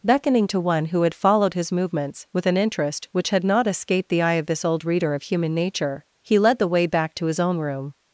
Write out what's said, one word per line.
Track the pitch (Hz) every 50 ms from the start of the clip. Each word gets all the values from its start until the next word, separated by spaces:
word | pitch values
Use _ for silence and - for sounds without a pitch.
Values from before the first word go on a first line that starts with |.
| -
Beckoning | 208 254 277 - 294 254 233 208
to | 190 - 190
one | 170 175 170 156 156
who | 160 175 175 170
had | 165 -
followed | - - 190 208 214 202 190 180
his | 180 170 -
movements | 185 175 185 175 175 151 143 139 - - - _ -
with | 180 -
an | 185 175
interest | 185 208 220 - - 151 147 147 - - _
which | - 185 180 -
had | 208 185 -
not | 190 196 226 247
escaped | 214 185 - - - 190 185 180 _
the | 175 170
eye | 170 170 170
of | 165 151
this | - 160 - -
old | 170 165 160 160
reader | 165 170 175 170 151 147
of | 143
human | - - - 170 170 156 160
nature, | 165 170 185 - - 160 143 139 147 _ _ _ _
he | _ - 214 202
led | 202 226 262 -
the | 214 175
way | 175 175 175
back | 165 185 165 160 160 _
to | - 170
his | 160 160 180
own | 175 180 180 165
room. | 151 147 139 135 135 143 - _ _ _